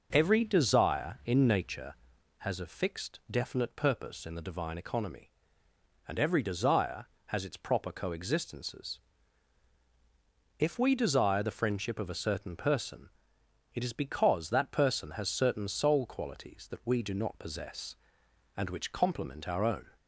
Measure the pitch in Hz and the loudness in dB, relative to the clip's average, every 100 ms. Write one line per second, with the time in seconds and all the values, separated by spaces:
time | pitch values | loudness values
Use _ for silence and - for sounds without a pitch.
0 | _ 147 160 220 220 185 135 123 92 71 | _ 4 6 4 6 4 6 6 6 2
1 | 78 - - 131 131 101 87 - 67 - | -4 -8 2 6 6 4 0 -8 -10 -14
2 | - _ _ _ 101 92 87 - 190 - | -20 _ _ _ -6 -6 -8 -4 -4 -4
3 | - - - 117 117 127 120 - 143 123 | -12 -14 -4 -2 0 -2 -2 0 0 0
4 | - - 82 82 85 87 80 82 - 120 | -6 -10 -8 -6 -6 -4 -4 -6 -2 -2
5 | 104 65 - _ _ _ _ _ _ _ | -2 -8 -18 _ _ _ _ _ _ _
6 | - 76 156 175 98 90 120 151 73 65 | -8 -2 2 2 0 0 4 4 2 -6
7 | - _ - 104 95 - - 120 92 - | -14 _ -4 -4 -4 -10 0 0 0 -6
8 | 92 85 90 160 - 69 - - - - | -4 -4 -2 -2 -2 -10 -12 -12 -12 -14
9 | _ _ _ _ _ _ _ _ _ _ | _ _ _ _ _ _ _ _ _ _
10 | _ _ _ _ _ _ 165 - 262 254 | _ _ _ _ _ _ -2 2 2 2
11 | 220 135 101 98 104 - 110 101 - 113 | 2 4 4 2 0 0 0 0 -4 -4
12 | 92 87 - 98 92 85 143 139 - - | -4 -2 0 -2 -4 -2 0 0 -2 -14
13 | - _ _ _ _ _ _ - 123 - | -20 _ _ _ _ _ _ -6 -6 -4
14 | 139 - 214 92 78 123 139 - 139 - | -6 2 4 4 0 -2 0 2 2 0
15 | - - 101 - 127 110 101 - 147 147 | -6 -6 -6 0 0 0 -6 0 2 2
16 | 123 - 73 - - - - - - 123 | 0 -6 -8 -10 -16 -18 -12 -8 0 0
17 | 107 98 110 - - 80 - - - - | 0 -2 -4 -6 -10 -8 -8 -10 -14 -16
18 | _ _ _ _ _ - 95 87 - - | _ _ _ _ _ -4 -4 -4 -8 0
19 | 180 87 78 69 90 90 110 78 - _ | 0 0 -6 -6 -4 0 0 0 -8 _